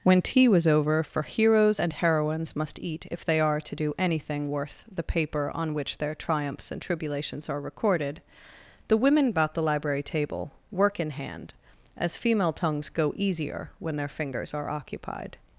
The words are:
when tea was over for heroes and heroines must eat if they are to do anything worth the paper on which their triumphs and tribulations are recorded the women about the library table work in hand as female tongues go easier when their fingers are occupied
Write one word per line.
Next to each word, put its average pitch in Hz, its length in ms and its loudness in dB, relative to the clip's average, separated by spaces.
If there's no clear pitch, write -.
when 185 200 8
tea 254 240 6
was 180 180 6
over 151 380 4
for - 180 -4
heroes 214 580 4
and 170 140 0
heroines 160 640 0
must 151 240 -4
eat 165 320 -8
if - 140 -8
they 156 160 2
are 151 180 2
to - 160 -8
do 151 240 -2
anything 151 500 -2
worth 143 400 -6
the 175 140 -6
paper 147 500 -2
on 160 200 -4
which 147 240 -4
their 156 180 -4
triumphs 147 560 -4
and 151 100 -6
tribulations 147 680 -6
are 143 100 -4
recorded 151 600 -2
the 220 100 4
women 277 320 4
about 160 260 0
the 160 80 0
library 151 400 0
table 156 520 -4
work 196 260 0
in 156 120 -2
hand 127 440 -10
as - 200 -2
female 202 360 2
tongues 151 360 -2
go 156 280 0
easier 175 640 -2
when 160 160 -4
their 147 140 -4
fingers 151 440 -4
are 147 160 -4
occupied - 680 -8